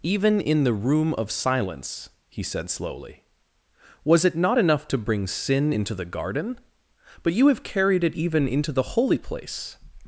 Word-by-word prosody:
"Even 205 +3 +2
in 155 -2 +2
the 125 -3 +3
Room 150 +9 +1
of 110 -2 -4
Silence!" 125 - -2 0.2
he - - -8
said - - -5
slowly. - - -7 0.8
"Was 165 +3 +5
it 180 - +3
not 180 +9 +3
enough 155 - +3
to 135 - 0
bring 105 -3 -2
sin 135 +9 0
into 105 -5 -1
the 95 -3 -7
Garden? 195 - -5 0.6
But 170 - +1
you 260 +7 +6
have 280 - +3
carried 190 -2 +2
it 165 - +1
even 160 -4 +1
into 145 +4 -1
the 130 -1 +2
holy 235 - +1
place!" - - -8
155 Hz, 175 wpm, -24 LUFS, 130-185 Hz, 0.8 s, you